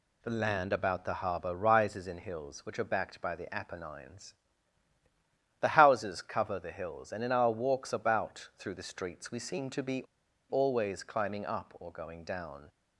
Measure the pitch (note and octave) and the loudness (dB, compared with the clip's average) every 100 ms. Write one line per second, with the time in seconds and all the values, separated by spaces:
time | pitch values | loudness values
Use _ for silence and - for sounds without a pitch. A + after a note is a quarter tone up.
0 | _ _ A#2 A2+ G#2+ G2 F#2+ G2 G2 F2+ | _ _ -6 -2 0 0 0 0 2 0
1 | - F2 F#2 F2 F2+ F2+ A2 A2 G#2 G2+ | -2 -2 -2 -2 -2 2 6 6 6 -2
2 | F2+ F2 F#2+ E2+ D2 - - G#2+ G#2+ G2+ | -8 -8 -8 -8 -8 -12 -10 -6 -2 0
3 | F#2 - F2+ E2+ E2+ G#2 F#2+ F2 D#2+ C#2+ | -2 -6 -6 -6 -6 -8 -8 -10 -10 -12
4 | C2 F#2+ - _ _ _ _ _ _ _ | -16 -18 -20 _ _ _ _ _ _ _
5 | _ _ _ _ _ _ B2 A#2 D3 B2 | _ _ _ _ _ _ 4 10 10 10
6 | G#2+ E2+ - A#2+ G#2 F#2+ E2+ D#2+ F2 C#2 | 0 -6 -4 -2 -2 -2 -6 -8 -8 -8
7 | C2 G2+ B2 B2+ A#2+ A2 B2+ C3 - A2+ | -10 -6 0 4 4 4 0 0 0 0
8 | A2+ A2 E2+ - - _ - F2+ - - | 4 2 2 -8 -20 _ -8 -8 -10 -6
9 | F#2 D#2+ - A#2+ - F3+ C3+ C#3+ C3 C3 | -6 -6 -8 -8 -4 -6 -4 -4 -2 -4
10 | - _ _ _ _ C3+ C3+ A#2+ G#2 F#2 | -6 _ _ _ _ 2 2 2 0 -4
11 | - A2+ G2+ G#2 F#2+ G#2+ - - F2 E2 | -4 -2 0 -2 -4 -6 -6 -14 -14 -10
12 | D#2+ E2 E2 F#2 E2 C#2 D2+ _ _ | -10 -10 -8 -6 -6 -12 -18 _ _